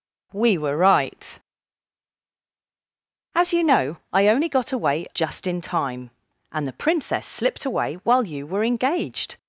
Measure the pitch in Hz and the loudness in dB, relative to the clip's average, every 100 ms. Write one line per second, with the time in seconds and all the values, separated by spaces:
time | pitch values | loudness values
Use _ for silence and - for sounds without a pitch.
0 | _ _ _ 196 233 175 147 147 190 170 | _ _ _ 0 2 2 0 2 4 4
1 | 135 - - - _ _ _ _ _ _ | 2 -6 -10 -12 _ _ _ _ _ _
2 | _ _ _ _ _ _ _ _ _ _ | _ _ _ _ _ _ _ _ _ _
3 | _ _ _ 330 359 339 320 214 131 170 | _ _ _ 0 2 2 4 4 2 -6
4 | _ 196 202 240 240 262 - 254 160 151 | _ 2 4 4 2 0 0 0 0 0
5 | 175 - 156 - 185 175 - 170 135 127 | -4 -4 -4 -4 -4 -4 -2 -2 -2 -6
6 | 123 _ _ _ _ 156 143 - 294 339 | -12 _ _ _ _ -4 -4 -2 -2 -2
7 | - 113 - - 240 - 277 180 123 175 | -2 -4 -4 -2 -2 -2 -4 -2 -2 -2
8 | - 254 202 143 147 196 226 240 262 339 | 2 2 2 -6 -4 -2 0 0 0 -2
9 | 147 - - - | -4 -6 -8 -10